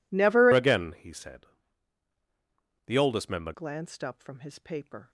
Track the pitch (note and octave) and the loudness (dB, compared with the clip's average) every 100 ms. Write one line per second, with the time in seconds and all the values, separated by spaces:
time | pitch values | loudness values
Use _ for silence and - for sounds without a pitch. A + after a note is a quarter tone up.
0 | _ F#3+ G3+ A#3 A#3+ B2+ C3 G#2+ E2+ - | _ 2 2 6 6 6 4 2 -2 -12
1 | E2+ D#2 - C2 _ _ _ _ _ _ | -20 -18 -18 -20 _ _ _ _ _ _
2 | _ _ _ _ _ _ _ _ - B2 | _ _ _ _ _ _ _ _ -4 0
3 | C#3+ A2 - F#2 E2 D#2 D#3 D3+ E3 - | 0 -2 -6 -8 -8 -12 -10 -10 -12 -12
4 | C#3 - - C3+ D3 - - D#3+ C3+ G#2+ | -12 -12 -20 -18 -18 -20 -14 -14 -12 -20
5 | C#3 | -18